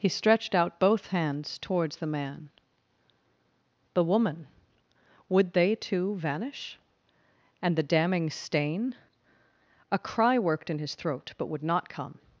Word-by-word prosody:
He 195 - +3
stretched 220 +2 +3
out 170 -1 +2
both 200 +2 +4
hands 150 -5 -2
towards 170 -5 -1
the 160 - -5
man, 145 0 -5 1.4
the 175 - +4
woman 170 - +1 0.8
would 185 -1 +4
they, 185 +4 +5
too, 200 -2 -2
vanish? 180 - -5 0.8
and 175 -2 +2
the 160 - +2
damning 165 +2 +2
stain? 165 - -2 1.0
A - - +2
cry 240 +2 +3
worked 160 -5 -1
in 155 - -3
his 150 0 -5
throat, 150 -5 -5
but - - -4
would 155 -2 -5
not 170 +3 0
come. - - -10
175 Hz, 135 wpm, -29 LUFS, 155-195 Hz, 1.4 s, they